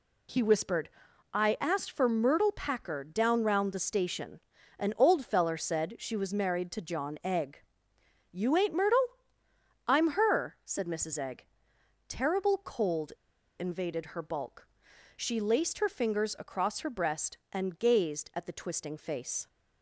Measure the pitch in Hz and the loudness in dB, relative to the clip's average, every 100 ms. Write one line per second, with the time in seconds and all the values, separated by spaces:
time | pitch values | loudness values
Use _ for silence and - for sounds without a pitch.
0 | _ _ - 262 214 208 - 170 - - | _ _ -4 0 4 4 4 -4 -4 -16
1 | - _ _ 208 214 214 285 381 - - | -20 _ _ 0 2 2 0 -2 -2 0
2 | 247 226 233 311 415 - - 233 - 143 | 2 4 2 4 2 0 -6 -6 -6 -8
3 | 143 170 226 233 214 202 202 185 - 202 | -6 0 2 2 2 2 0 -2 -4 -2
4 | 180 - 107 160 _ _ - - 202 - | -2 -4 -8 -12 _ _ -20 -4 -4 6
5 | 285 349 - 196 165 160 - 160 165 226 | 6 6 2 2 2 -2 -2 -2 -2 -6
6 | - 220 190 202 190 175 180 - 160 165 | -6 -4 -2 0 0 -2 -4 -8 -6 -4
7 | 143 151 190 180 139 - _ _ _ _ | -4 -6 -2 -2 -2 -10 _ _ _ _
8 | _ _ _ 180 226 320 392 330 403 494 | _ _ _ -2 2 2 2 2 4 4
9 | 494 _ _ _ _ _ _ _ - 277 | 2 _ _ _ _ _ _ _ 0 2
10 | 330 285 440 214 135 _ - - 170 160 | 2 2 2 2 -2 _ -10 -6 -4 -4
11 | 160 147 135 123 _ _ _ _ _ _ | -6 -6 -6 -8 _ _ _ _ _ _
12 | _ - 277 381 403 196 - - 196 165 | _ -4 0 2 0 0 -4 -2 0 0
13 | 151 - _ _ _ - 180 170 180 165 | -4 -12 _ _ _ -6 -6 -2 -4 -4
14 | 160 175 160 156 127 - _ _ _ - | -6 -10 -4 -6 -6 -12 _ _ _ -20
15 | - - - 233 208 247 330 - 415 - | -20 -10 -4 -2 2 2 0 0 -2 0
16 | 226 208 214 - - - 190 - 302 220 | 0 0 -2 -4 -8 -2 -2 -2 -8 -2
17 | 165 160 - - _ 190 190 170 233 233 | -2 0 -6 -10 _ -4 -4 0 4 4
18 | 165 151 - 175 180 - 185 160 147 151 | 2 -4 -6 -8 -8 -8 -6 -6 -6 -8
19 | - 139 123 - - _ _ _ | -6 -6 -4 -8 -10 _ _ _